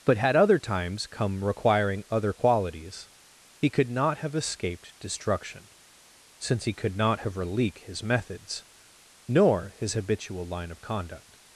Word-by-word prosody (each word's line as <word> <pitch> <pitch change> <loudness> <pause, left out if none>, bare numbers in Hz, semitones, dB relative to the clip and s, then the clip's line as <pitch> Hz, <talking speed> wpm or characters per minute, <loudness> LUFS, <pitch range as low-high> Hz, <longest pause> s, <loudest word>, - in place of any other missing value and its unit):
But - - +5
had - - +3
other 205 -1 +8
times 100 - -3
come 100 -2 -3
requiring 100 0 +2
other 110 -3 0
qualities, 90 -8 0 0.5
he 145 - +4
could 140 -4 +2
not 145 +6 +1
have 155 -2 -5
escaped 90 - -4
destruction, - - -4 0.7
since - - -1
he - - 0
could 95 - -4
not 110 +1 +2
have 100 -4 -6
relique 95 +4 -1
his 90 -3 -9
methods 115 -2 -3 0.6
nor 100 +2 +5
his 110 -4 -2
habitual 105 -4 -3
line 85 -1 -8
of 85 - -16
conduct. 90 -8 -8
105 Hz, 145 wpm, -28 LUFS, 90-115 Hz, 0.7 s, other